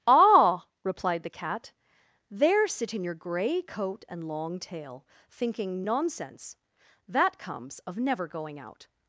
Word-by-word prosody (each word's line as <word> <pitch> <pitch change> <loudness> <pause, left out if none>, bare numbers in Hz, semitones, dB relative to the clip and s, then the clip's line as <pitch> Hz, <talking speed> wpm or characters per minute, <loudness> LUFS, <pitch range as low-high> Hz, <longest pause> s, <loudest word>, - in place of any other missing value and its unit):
"Ah!" 380 - +9 0.2
replied 180 -2 -2
the 170 - -8
cat, - - -8 0.6
"there 355 - +4
sit 230 - -4
in 220 -5 -5
your 175 -1 -4
gray 175 - -2
coat 205 - -7
and 170 -2 -9
long 160 +3 -6
tail, 145 -8 -12 0.2
thinking 210 -6 -5
nonsense. 280 +10 -4 0.5
That 375 +1 +2
comes 130 +3 -11
of 185 +3 -11
never 250 -7 -1
going 155 -2 -10
out." 140 - -17
185 Hz, 140 wpm, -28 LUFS, 165-250 Hz, 0.6 s, Ah